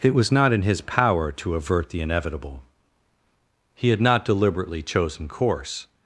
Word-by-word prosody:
It 130 +1 +4
was 115 -5 +3
not 135 -1 +5
in 110 -4 +2
his 100 -2 0
power 85 -12 +1
to 85 +3 -5
avert 85 +2 -2
the 85 - -6
inevitable. 80 -5 -5 1.1
He 125 - 0
had 110 -2 +2
not 120 0 +4
deliberately 95 -6 0
chosen 80 0 -3
course. 75 - -3
90 Hz, 160 wpm, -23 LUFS, 80-115 Hz, 1.1 s, not